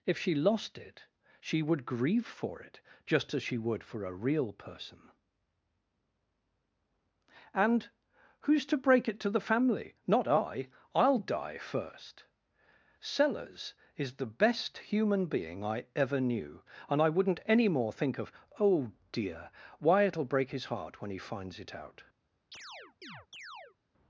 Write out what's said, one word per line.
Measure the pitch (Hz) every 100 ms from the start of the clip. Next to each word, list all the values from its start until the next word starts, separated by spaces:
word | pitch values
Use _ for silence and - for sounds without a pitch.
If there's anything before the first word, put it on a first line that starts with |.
If | - 165
she | -
lost | 147 170 220 - -
it | - - - _ _ _
she | - 160
would | 151 160
grieve | 127 120 135 233
for | 220 - 101 85
it | - - _ -
just | - 151 -
as | 143
she | - 123
would | 113 104
for | - 113
a | 95
real | 92 120 156 113
person. | 98 - 92 - - - _ _ _ _ _ _ _ _ _ _ _ _ _ _ _ _ _ _ _ _ _ _ - -
And | 190 220 233 - _ _ _ _ _
who's | - 302 -
to | 294
break | 269 254 247
it | 202
to | 208
the | 202
family! | - 226 254 165 - _
Not | - 208 -
I, | 147 78 104 131 _ _
I'll | 151 247 254
die | - 85 73 76
first. | - 127 80 - - - _ _ _ _ _ _ _ _
Sellers | - - 294 202 - - - _ _
is | - 135
the | -
best | 120 110 226 233 - -
human | - 208 214 202 175
being | 139 82 92
I | 104 110 -
ever | - 131 139
knew | 127 117 73 76 _ - -
and | 143
I | 160
wouldn't | 160 190 175
any | - 226 220
more | 147 113
think | - 143 127
of, | 107 - _ -
oh, | 208 175 120 - _
dear, | - 95 82 85 - - -
why | 151 196
it'll | 202 165
break | 131 135 131
his | 135
heart | - 110 80 -
when | 104
he | 95
finds | - 104 92 87
it | 95
out. | - 73 - - _ _ _ _ - - 659 440 698 302 160 - - - 880 571 _ _ _